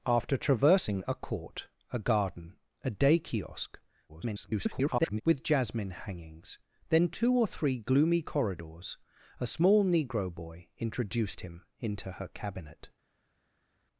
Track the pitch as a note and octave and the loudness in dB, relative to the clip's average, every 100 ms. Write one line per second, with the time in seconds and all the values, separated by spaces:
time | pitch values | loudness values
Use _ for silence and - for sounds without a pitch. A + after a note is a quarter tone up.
0 | - A#2+ - C3 - A#2+ C#3 F#3+ - G2 | 2 0 0 -2 2 4 6 4 2 -2
1 | - - - F#2 D#2+ - - _ _ A#2+ | -2 -6 -4 -6 -6 -12 -14 _ _ -4
2 | G2+ A2 F#2+ - E2+ - _ _ C3 G#2 | 0 2 0 -4 -14 -18 _ _ -8 2
3 | C#3 E3 - A2 - - - - _ _ | 4 4 2 -4 -4 -8 -10 -12 _ _
4 | _ D#2 A2+ G2+ - G#2+ - - C3+ A#2+ | _ -8 -6 -6 -4 -2 -2 -2 0 0
5 | - G#2+ - E3 - C#3+ B2 A#2 G2 F2 | 0 0 0 0 2 2 2 -2 -4 -6
6 | - F2 D#2+ D#2+ - - _ _ _ E3 | -8 -8 -10 -12 -12 -12 _ _ _ 2
7 | F3 - B3 B3 A3 - D3 B2+ G#2+ C3+ | 4 2 2 2 2 0 0 0 2 4
8 | D#3+ E3+ - D3+ A2 E2+ D#2+ E2 - - | 6 2 0 0 0 -2 -8 -10 -12 -12
9 | _ _ - - B2 - F3+ G#3 F#3+ E3+ | _ _ -20 -6 -4 2 4 6 4 2
10 | C3+ A2 F#2 E2+ E2 E2 - _ A2+ - | 2 -2 -2 -4 -10 -12 -18 _ -4 -2
11 | G#2 A#2 G#2 - F2+ E2+ _ _ A2+ G#2 | -2 0 0 -2 -6 -12 _ _ -4 -4
12 | F#2+ - F2+ - G#2 F#2+ D2+ - - _ | -6 -8 -10 -6 -6 -6 -10 -16 -20 _
13 | _ _ _ _ _ _ _ _ _ | _ _ _ _ _ _ _ _ _